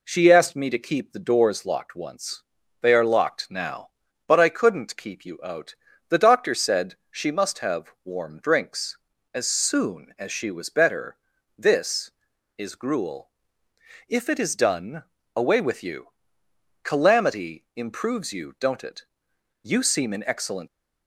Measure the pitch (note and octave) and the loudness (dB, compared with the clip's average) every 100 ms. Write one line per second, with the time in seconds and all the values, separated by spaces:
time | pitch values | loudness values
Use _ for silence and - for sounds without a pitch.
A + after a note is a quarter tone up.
0 | - F3+ E3+ F3 E3 C#3 C3+ A#2+ - C#3 | -4 4 10 10 8 -4 -4 -4 -2 -6
1 | - G2+ F#2 A#2+ A2+ G2 G2 C#2+ - - | -6 -10 2 4 4 2 -4 -4 -6 -12
2 | D#2+ - - - _ _ _ _ A#2+ A#2 | -12 -12 -14 -14 _ _ _ _ 4 4
3 | A#2 A2 E2 - - F#2 E2 - - _ | 6 2 0 -4 -12 -6 -6 -8 -16 _
4 | _ _ - E3 E3 - A#3 F3+ G#2+ - | _ _ 2 4 4 4 2 2 -10 -12
5 | A2 F#2 F2+ - F2+ E2 - - _ _ | -12 -12 -14 -12 -10 -12 -14 -20 _ _
6 | _ E3 G#3+ B3 - A#2+ - F#2+ F#2 - | _ 4 6 4 2 -4 0 0 -2 -10
7 | _ - D3+ D#3+ G3 - G#2 E2+ - _ | _ -6 -4 -2 -4 -4 -4 -4 -8 _
8 | F#2 F2+ D#2+ D#2 D3 D#3 - - - - | -10 -10 -10 -8 0 0 0 -10 -12 -14
9 | _ _ _ B2+ - - - C#4+ D3 E2 | _ _ _ -8 -4 -4 -2 -2 -2 -6
10 | - - G2 - A2 E2+ - D3+ D#3+ F2+ | -18 -14 -12 -8 -8 -8 -6 0 2 0
11 | B1 _ _ _ _ _ F#3 F#3 - - | -10 _ _ _ _ _ 0 2 -2 -8
12 | - _ _ _ _ - G2+ - B2+ D3 | -8 _ _ _ _ -12 -12 -8 -4 -4
13 | E2+ C#2 - _ _ _ _ _ _ - | -4 -10 -16 _ _ _ _ _ _ -20
14 | _ A#3+ - D4+ D#3+ - A2+ F2 F#2+ D#3 | _ -4 -2 -4 -4 0 0 0 -8 -16
15 | _ _ _ - B2 A3+ D3+ - F#2 C#2 | _ _ _ -4 0 0 0 -6 -10 -10
16 | - _ _ _ _ _ _ _ - D3 | -14 _ _ _ _ _ _ _ -6 2
17 | E3 A#3 E3+ A2 E2 D#2+ _ - A#2 - | 4 4 0 -4 -10 -12 _ -12 -10 -6
18 | A3 A#3+ E3 F#2+ D2 _ C3 C3 - - | -4 -4 -8 -10 -12 _ -4 -4 -10 -16
19 | _ _ _ _ _ _ G#2+ G#3+ C4 - | _ _ _ _ _ _ -2 -2 0 -2
20 | B2 G2+ G#2 A#2+ - F#2+ E2 _ _ _ | -4 -4 -6 -6 -6 -8 -10 _ _ _